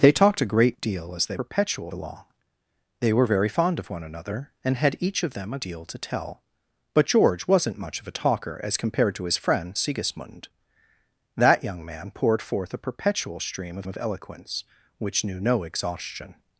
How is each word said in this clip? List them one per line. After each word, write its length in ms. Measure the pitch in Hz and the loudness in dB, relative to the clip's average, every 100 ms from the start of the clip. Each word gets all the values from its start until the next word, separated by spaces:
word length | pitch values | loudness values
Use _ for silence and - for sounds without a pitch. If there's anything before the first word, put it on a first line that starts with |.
They 100 | 139 | 8
talked 300 | 151 202 196 | 8 4 4
a 60 | 107 | 2
great 340 | 110 123 - | 4 4 2
deal 320 | 113 95 82 | -4 -4 -6
as 120 | 90 - | -6 -4
they 100 | 101 | -4
perpetual 540 | - - 202 - 85 | -2 -2 -2 -4 -6
along. 340 | 87 80 82 - _ _ _ _ _ _ _ | -8 -8 -12 -18 _ _ _ _ _ _ _
They 120 | 117 | 2
were 140 | 110 117 | 4 4
very 220 | 101 104 | 4 4
fond 300 | - 175 180 | 2 0 0
of 120 | - | -6
one 120 | 90 | -8
another, 480 | 82 80 82 107 139 _ | -8 -10 -6 -8 -8 _
and 120 | 131 127 | -2 2
had 200 | 143 131 | 0 0
each 240 | 185 - | -4 -2
of 120 | 160 | -4
them 180 | 101 98 | -4 -8
a 60 | 135 | -6
deal 260 | 95 85 | -6 -8
to 140 | 82 - | -10 -12
tell; 440 | - 113 82 - _ _ _ _ _ | -6 -6 -6 -12 _ _ _ _ _
but 120 | 156 147 | 2 4
George 420 | 233 135 90 - | 6 6 4 2
wasn't 280 | 185 - 95 | 2 2 -4
much 240 | 87 - | -8 -8
of 60 | - | -10
a 60 | |
talker 480 | - 139 113 - - | -2 0 0 -4 -8
as 140 | 110 - | -6 -4
compared 400 | 113 - 110 - | -2 2 2 2
to 80 | |
his 120 | 90 - | -4 -2
friend 400 | - 135 85 98 | 0 0 0 -6
Sigismund. 680 | - 135 - - 65 - - _ _ _ _ _ _ _ _ | -4 -4 -6 -8 -14 -14 -20 _ _ _ _ _ _ _ _
That 300 | - 123 165 | 4 6 6
young 200 | 120 87 | 0 -8
man 280 | 82 80 95 | -10 -10 -12
poured 280 | - 120 110 | 0 2 2
forth 320 | - 107 92 | 0 -4 -4
a 140 | - - | -6 -8
perpetual 540 | - 202 - 101 85 | -2 -2 -2 -6 -8
stream 360 | - - 87 90 | -8 -8 -8 -6
of 120 | 95 | -8
of 120 | 95 | -6
eloquence, 680 | 113 92 - 85 92 - - _ _ _ | -4 -6 -8 -16 -10 -12 -12 _ _ _
which 260 | 104 - 101 | -2 -2 -2
knew 120 | 92 | -2
no 260 | 104 120 | 2 2
exhaustion. 720 | 82 - 92 82 - - - - _ | 0 -4 -4 -6 -10 -12 -14 -18 _